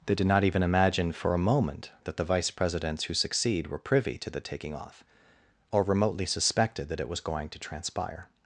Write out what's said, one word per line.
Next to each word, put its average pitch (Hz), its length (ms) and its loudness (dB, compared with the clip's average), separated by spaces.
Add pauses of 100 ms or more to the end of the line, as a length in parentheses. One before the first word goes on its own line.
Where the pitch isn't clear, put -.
They 101 100 2
did 95 120 2
not 98 160 6
even 95 200 4
imagine 90 480 4
for 87 220 0
a 87 60 2
moment 92 520 0 (140)
that - 120 -6
the 87 60 -2
Vice 87 280 0
Presidents 82 540 -2
who - 80 -6
succeed 85 540 -2
were 73 100 -8
privy 123 400 0
to - 120 -10
the - 120 -8
taking 76 320 -8
off, - 300 -14 (680)
or 101 120 4
remotely 98 420 2
suspected - 640 0
that 82 100 -4
it 62 100 -6
was 85 100 -6
going 76 300 -4
to - 100 -16
transpire. 85 680 -8 (180)